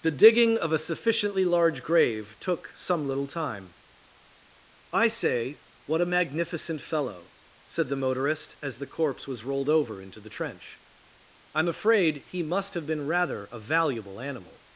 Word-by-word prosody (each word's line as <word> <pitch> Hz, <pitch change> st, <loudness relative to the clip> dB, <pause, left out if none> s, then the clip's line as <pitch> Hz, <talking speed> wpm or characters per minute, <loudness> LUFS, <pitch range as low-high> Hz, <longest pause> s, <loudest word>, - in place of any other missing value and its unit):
"The 165 Hz, -, +1 dB
digging 225 Hz, -, +7 dB
of 165 Hz, -6 st, -2 dB
a 160 Hz, -, +3 dB
sufficiently 200 Hz, +4 st, +2 dB
large 170 Hz, -2 st, +2 dB
grave 110 Hz, -10 st, +1 dB
took 180 Hz, -3 st, -3 dB
some 170 Hz, -6 st, 0 dB
little 140 Hz, +1 st, -2 dB
time. 110 Hz, -, -6 dB, 1.2 s
'I 230 Hz, -, +4 dB
say, 145 Hz, -, 0 dB, 0.2 s
what 160 Hz, +3 st, 0 dB
a 175 Hz, -, +1 dB
magnificent 170 Hz, -2 st, 0 dB
fellow,' 125 Hz, -, -4 dB, 0.4 s
said 165 Hz, -3 st, +2 dB
the 135 Hz, 0 st, -3 dB
motorist 135 Hz, +4 st, -1 dB
as 135 Hz, -3 st, -2 dB
the 140 Hz, -, -7 dB
corpse 150 Hz, -5 st, -3 dB
was 125 Hz, -4 st, -7 dB
rolled 135 Hz, +1 st, -2 dB
over 145 Hz, -11 st, +1 dB
into 95 Hz, +2 st, -14 dB
the 110 Hz, 0 st, -13 dB
trench. -, -, -7 dB, 0.7 s
'I'm 155 Hz, +2 st, +1 dB
afraid 170 Hz, -5 st, +2 dB
he 180 Hz, -, -5 dB
must 190 Hz, +5 st, +1 dB
have 170 Hz, -4 st, -5 dB
been 155 Hz, -2 st, -3 dB
rather 160 Hz, -9 st, -1 dB
a 120 Hz, -, -10 dB
valuable 115 Hz, -6 st, -1 dB
animal.' 130 Hz, -9 st, -10 dB
155 Hz, 160 wpm, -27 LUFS, 130-175 Hz, 1.2 s, digging